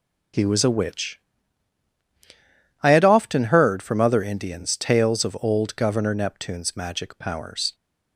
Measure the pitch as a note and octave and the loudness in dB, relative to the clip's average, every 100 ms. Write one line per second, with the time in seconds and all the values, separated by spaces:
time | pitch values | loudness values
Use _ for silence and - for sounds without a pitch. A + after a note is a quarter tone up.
0 | _ _ _ - G2+ G#2 C3 A2+ E2 - | _ _ _ -2 0 2 0 0 -4 -6
1 | - - _ _ _ _ _ _ _ _ | -12 -12 _ _ _ _ _ _ _ _
2 | _ _ _ _ _ _ _ _ C#3+ D3+ | _ _ _ _ _ _ _ _ 4 6
3 | F#3+ A3 - C#3 A2+ E3+ C3 F#2+ - G#2+ | 6 4 2 -4 2 4 4 0 -4 0
4 | A#2 A#2+ G2 G2+ F#2+ F2 F2+ - - A#2 | 2 2 -2 -6 -8 -10 -8 -8 2 2
5 | A2+ A2+ G#2 G#2 A2+ G#2+ G#2+ - A2 G#2+ | 4 0 -4 -4 -2 0 -2 -2 -2 0
6 | G#2+ G#2 G2+ _ - F2 E2+ - F2 F2 | -2 -2 -4 _ -10 -8 -8 -8 -10 -10
7 | - - F#2+ E2 - - - _ _ _ | -12 -12 -10 -10 -12 -10 -10 _ _ _
8 | _ | _